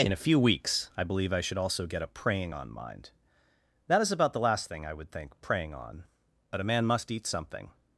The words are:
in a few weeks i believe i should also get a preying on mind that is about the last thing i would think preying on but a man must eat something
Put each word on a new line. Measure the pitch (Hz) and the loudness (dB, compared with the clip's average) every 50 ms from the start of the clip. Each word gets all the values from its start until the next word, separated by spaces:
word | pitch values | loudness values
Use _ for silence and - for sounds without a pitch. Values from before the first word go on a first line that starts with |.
| - | 2
in | - | 2
a | 95 | 0
few | - - 160 160 143 | 0 4 4 6 8
weeks | 123 120 92 69 - - - - - - - | 8 6 6 4 0 -2 -2 -2 -4 -4 -4
i | - 92 | -4 -2
believe | 87 95 95 95 92 | 0 2 0 2 2
i | 92 90 | 2 0
should | 85 - 92 95 | 0 -2 -2 -2
also | 92 95 - - 90 | 0 0 0 -2 -4
get | 80 90 82 | -4 -4 -4
a | 80 | -4
preying | - _ - - 120 101 95 92 85 80 | -6 _ -4 -2 0 0 0 -2 -4 -6
on | 71 65 55 | -8 -10 -10
mind | 55 57 57 57 50 50 - - _ _ _ _ _ _ _ _ _ _ _ _ _ _ _ | -10 -12 -12 -12 -12 -14 -18 -20 _ _ _ _ _ _ _ _ _ _ _ _ _ _ _
that | - 170 208 | 2 4 4
is | 220 196 196 | 4 2 2
about | 165 165 135 | 2 2 2
the | - 117 | 2 2
last | 117 117 110 104 - - | 2 4 2 2 -2 -8
thing | - 78 76 | -10 -8 -6
i | 78 78 | -8 -8
would | 76 78 - | -8 -10 -10
think | - 82 76 69 - _ | -10 -10 -10 -10 -14 _
preying | - - 110 92 80 78 76 | -4 -2 -2 -2 -2 -6 -8
on | 65 58 57 53 87 87 _ _ _ _ _ _ _ _ _ | -10 -12 -12 -12 -14 -16 _ _ _ _ _ _ _ _ _
but | - 95 | -6 -4
a | 95 | 0
man | 107 117 117 117 | 0 2 2 4
must | 113 117 117 - - | 2 2 0 0 -4
eat | 113 113 - | -6 -6 -4
something | - - 85 78 - - 50 50 - - _ _ _ _ | -4 -4 -4 -6 -6 -12 -14 -14 -16 -20 _ _ _ _